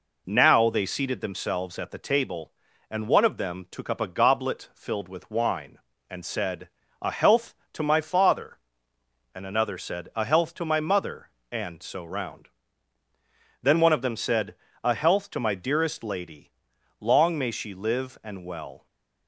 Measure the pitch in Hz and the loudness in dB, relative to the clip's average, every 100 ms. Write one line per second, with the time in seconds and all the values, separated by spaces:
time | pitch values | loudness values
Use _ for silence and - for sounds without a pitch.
0 | _ _ - 110 151 127 117 107 98 - | _ _ -2 4 6 6 4 2 -2 -4
1 | 135 110 101 92 107 92 92 90 90 101 | -4 -4 -6 -6 -4 -2 -4 -8 -10 -10
2 | - 147 113 87 78 _ _ _ _ 110 | -2 0 0 -6 -8 _ _ _ _ -6
3 | 107 165 220 110 95 90 90 - - 110 | 2 4 4 0 -4 -4 -8 -12 -6 -4
4 | 101 87 120 131 131 - - _ - 104 | -4 4 4 4 0 -6 -10 _ -6 -6
5 | 92 92 - 107 117 87 71 - _ _ | -6 -12 -6 -2 0 -2 -8 -20 _ _
6 | _ 90 82 110 98 87 87 _ _ _ | _ -12 -6 -4 -2 -4 -12 _ _ _
7 | 98 - 170 220 - _ _ - 151 156 | -6 4 4 4 0 _ _ -4 0 0
8 | 151 180 190 107 73 - _ _ _ _ | 2 4 4 2 -4 -18 _ _ _ _
9 | _ _ _ 95 95 107 107 90 - 87 | _ _ _ -10 -4 0 0 -4 -6 -8
10 | 85 113 110 160 165 - 165 156 156 196 | -6 -4 0 0 0 -6 -4 -2 0 -2
11 | 107 73 - _ _ 117 95 82 - 95 | -2 -10 -16 _ _ -8 -8 -10 -12 -10
12 | 82 98 87 65 _ _ _ _ _ _ | -6 -6 -6 -10 _ _ _ _ _ _
13 | _ _ _ _ _ _ 131 165 165 147 | _ _ _ _ _ _ 2 6 6 4
14 | 123 113 - 113 98 - _ _ 120 113 | 0 -4 0 0 -2 -10 _ _ -2 2
15 | 160 196 - 139 113 98 117 147 160 - | 4 2 0 -2 -2 -2 -2 -2 -2 -4
16 | 107 95 85 76 _ _ _ _ _ _ | -6 -6 -6 -14 _ _ _ _ _ _
17 | 107 131 170 160 123 110 107 92 107 123 | 2 4 4 0 -2 -4 -8 -4 -2 -2
18 | 131 - 110 95 87 85 71 67 _ _ | -4 -10 -10 -10 -8 -8 -10 -14 _ _
19 | _ _ | _ _